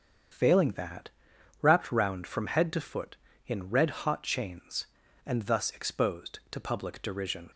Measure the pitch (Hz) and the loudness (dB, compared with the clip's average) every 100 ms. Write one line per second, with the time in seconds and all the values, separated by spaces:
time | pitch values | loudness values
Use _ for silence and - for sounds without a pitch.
0 | _ _ _ - 127 185 143 95 90 92 | _ _ _ 2 4 6 4 -2 -8 -10
1 | - _ _ _ - _ 147 170 - 117 | -14 _ _ _ -20 _ 4 4 4 2
2 | 101 95 87 - 107 - 170 156 - 101 | 2 -2 -6 -4 0 0 2 -2 -4 -6
3 | - - _ _ - 107 92 117 156 - | -6 -14 _ _ -6 -6 0 2 2 2
4 | - 151 - - 98 87 _ - - _ | -2 -2 -4 -4 -4 -10 _ -10 -10 _
5 | _ _ - 123 107 113 - - - - | _ _ -4 -2 2 0 0 -6 -8 0
6 | 113 85 - - _ - - 110 95 - | 0 0 -12 -16 _ -10 -4 -4 -4 -6
7 | - 95 95 87 85 | -6 -4 -4 -6 -8